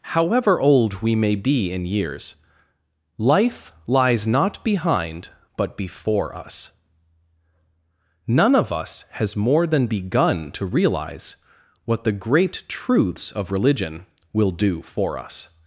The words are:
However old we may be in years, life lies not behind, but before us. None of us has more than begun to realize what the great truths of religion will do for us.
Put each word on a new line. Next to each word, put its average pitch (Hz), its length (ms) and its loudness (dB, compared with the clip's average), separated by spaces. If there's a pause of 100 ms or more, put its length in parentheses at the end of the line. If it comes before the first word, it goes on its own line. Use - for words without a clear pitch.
However 190 580 2
old 117 420 4
we 113 140 2
may 107 200 2
be 104 360 0
in 92 140 -4
years, 87 500 -4 (800)
life 170 540 2 (160)
lies 123 400 2
not 139 360 0
behind, 117 680 -2 (280)
but 101 200 -2
before 98 580 -2
us. - 380 -12 (1500)
None 175 280 4
of 156 160 2
us 80 420 -6
has 104 240 -4
more 139 300 2
than 143 200 2
begun 98 640 -2
to - 140 -6
realize 82 720 -2 (480)
what 113 180 -2
the 113 80 2
great 110 560 -2
truths - 640 0
of 98 200 -6
religion 98 540 0 (280)
will 104 180 2
do 87 300 0
for 85 360 -4
us. - 320 -10 (160)